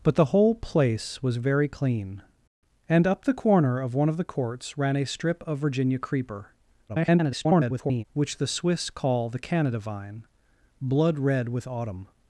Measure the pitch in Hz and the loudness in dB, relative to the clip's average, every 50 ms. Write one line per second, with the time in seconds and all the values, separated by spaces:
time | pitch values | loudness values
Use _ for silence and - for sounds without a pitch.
0 | - 165 131 - 160 131 - 196 208 220 226 220 - - - 165 139 123 113 104 | 2 2 4 4 2 4 4 4 4 4 2 0 -8 -2 0 2 2 2 0 -2
1 | - - - - - 127 117 120 117 139 139 143 147 139 - - 143 131 120 110 | -6 -10 -10 -4 -4 -4 -2 -2 -2 0 0 0 0 -2 -2 -4 -2 -2 -2 -2
2 | 98 95 98 98 - _ _ _ _ _ _ _ _ _ _ _ _ - 165 170 | -4 -8 -12 -14 -16 _ _ _ _ _ _ _ _ _ _ _ _ 2 4 4
3 | 170 185 196 - - 285 262 - - 226 202 180 151 127 123 127 135 123 120 139 | 4 4 0 0 0 -2 -2 2 4 4 6 6 6 4 0 -2 -4 -4 0 2
4 | 147 156 156 165 185 - - 143 127 113 120 123 - - - 147 139 135 135 139 | 2 2 0 -2 -6 -6 -4 -4 -4 -4 -6 -8 -12 -12 -6 -2 -2 0 0 0
5 | 139 131 - - - 165 170 170 - 160 151 135 147 151 127 131 131 131 131 127 | -2 -4 -6 -4 -2 -2 -2 -2 -4 -6 -4 -2 -2 -2 0 2 0 0 0 -2
6 | - - 151 135 127 - 107 101 104 - _ _ _ _ _ _ _ _ 110 156 | -2 -4 -4 -4 -4 -6 -10 -14 -14 -16 _ _ _ _ _ _ _ _ -2 0
7 | 165 170 170 175 165 151 - - - 156 190 170 127 120 131 120 - 143 131 120 | 4 4 4 4 4 2 -2 -2 2 4 4 4 4 2 -2 -2 -2 -2 -2 -2
8 | 107 _ _ 147 147 - - _ 143 123 - - - 175 175 160 - - - - | -4 _ _ -2 -2 -2 -2 _ -6 -4 -4 -2 0 0 0 0 -4 -10 -8 -4
9 | - 131 123 123 117 117 117 123 - - 175 165 151 135 117 113 104 110 104 101 | -2 0 0 0 -2 -4 -6 -8 -4 -2 0 0 0 0 -2 -4 -6 -8 -10 -10
10 | 101 101 104 113 113 _ _ _ _ _ _ _ _ _ _ _ 135 127 135 143 | -10 -12 -14 -16 -16 _ _ _ _ _ _ _ _ _ _ _ -4 0 2 2
11 | 160 170 165 143 135 139 135 131 120 117 120 127 - 127 127 117 120 110 92 92 | 2 2 2 2 0 2 2 0 0 -2 -4 -6 -6 -6 -8 -6 -6 -6 -8 -10
12 | 101 - _ _ _ | -14 -16 _ _ _